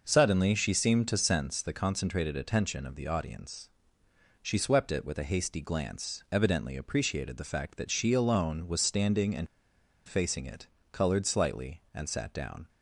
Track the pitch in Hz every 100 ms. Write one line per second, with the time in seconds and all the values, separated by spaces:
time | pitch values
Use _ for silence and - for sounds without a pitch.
0 | - 147 127 92 95 107 - 92 117 117
1 | 117 104 - 85 69 - - - 95 95
2 | 92 92 78 69 - 110 95 71 67 69
3 | 69 80 73 - - - - _ _ _
4 | _ _ _ _ - 107 - 135 - 73
5 | 62 76 76 92 - 82 71 82 62 -
6 | - - _ 101 104 85 60 67 - 143
7 | 135 76 65 64 - 71 69 - - -
8 | 117 127 120 110 80 80 85 85 - 101
9 | 101 104 101 76 85 _ _ _ _ _
10 | - 98 87 - 65 - - _ _ -
11 | 92 98 98 - 78 60 64 80 _ -
12 | 76 - - 76 65 50 80 _